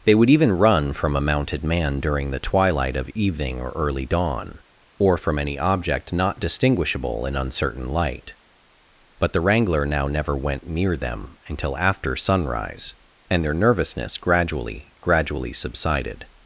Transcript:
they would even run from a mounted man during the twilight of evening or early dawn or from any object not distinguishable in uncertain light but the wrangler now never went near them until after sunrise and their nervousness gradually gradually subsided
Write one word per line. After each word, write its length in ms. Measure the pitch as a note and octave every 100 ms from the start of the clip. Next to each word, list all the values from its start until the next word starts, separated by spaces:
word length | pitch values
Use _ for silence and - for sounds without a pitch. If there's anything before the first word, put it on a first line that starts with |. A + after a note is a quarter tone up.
they 120 | -
would 140 | G#2+ A#2
even 220 | D3+ D3
run 420 | F2 G#2+ F2 C#2+
from 220 | C#2 D#2
a 60 | C#2+
mounted 420 | C#2+ D2 C#2+ D2
man 360 | D#2 E2+ D2+ C#2
during 320 | D#2 D2 C#2
the 80 | C2
twilight 560 | - F#2+ F#2+ D2+ C2
of 140 | C2 C2+
evening 520 | A2 G2+ D#2 C2+ B1+
or 80 | B1
early 340 | D2 D2+ C2+
dawn 540 | C2+ E2+ F2 A#1+ G1+ - _ _ _ _
or 180 | G2
from 220 | E2+ - D2
any 220 | C#2+ C#2
object 520 | E2 F#2+ D#2+ C#2 -
not 280 | F2 G2 -
distinguishable 880 | F2 - C3 B2+ - - B1+ A1+
in 100 | C2
uncertain 520 | C#2 C2+ - C#2 A#1+ B1+
light 460 | D#2+ D#2 - - - _ _ _ _ _ _ _ _
but 120 | E2+
the 100 | F2
wrangler 440 | F2 A2 G#2+ D#2
now 220 | C#2+ D2 C#2
never 280 | D2+ D2
went 300 | C#2+ C#2 C2+
near 320 | D2+ E2 F#2+ D#2
them 400 | B1 A1 - - -
until 300 | C#2+ D2 C#2
after 380 | F#2 F#2+ -
sunrise 800 | B1+ - F#2+ D2 A1+ G1+ - - - _ _ _
and 160 | F2+
their 80 | D#2
nervousness 640 | D#2+ A2+ G#2 D#2 - A1+ -
gradually 760 | F2+ F2 E2+ D2 A1+ G#1+ - _
gradually 520 | F2 E2 D#2 D2 B1
subsided 720 | - C2 - E2 C#2+ B1 G1+ - _